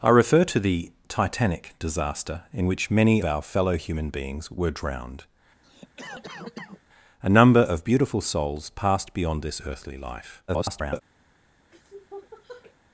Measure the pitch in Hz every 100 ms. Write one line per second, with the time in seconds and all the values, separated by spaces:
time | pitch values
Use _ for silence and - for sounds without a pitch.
0 | 117 120 113 156 180 117 98 87 85 _
1 | _ - 107 - 113 82 - _ 82 80
2 | 73 73 - 80 - - 90 92 - 104
3 | 110 110 90 76 - 98 92 87 - 80
4 | 76 71 67 73 - - 85 71 73 64
5 | 62 67 - _ _ _ _ _ - -
6 | 1017 831 - 932 - - 932 - _ _
7 | _ _ 95 104 123 120 117 85 - 127
8 | 139 107 - 85 73 76 - - 98 95
9 | - - 85 78 76 - - 67 - 67
10 | 65 57 - - - 87 - - 73 73
11 | _ _ _ _ _ _ _ _ _ 392
12 | 392 403 - 440 _ 494 - _ _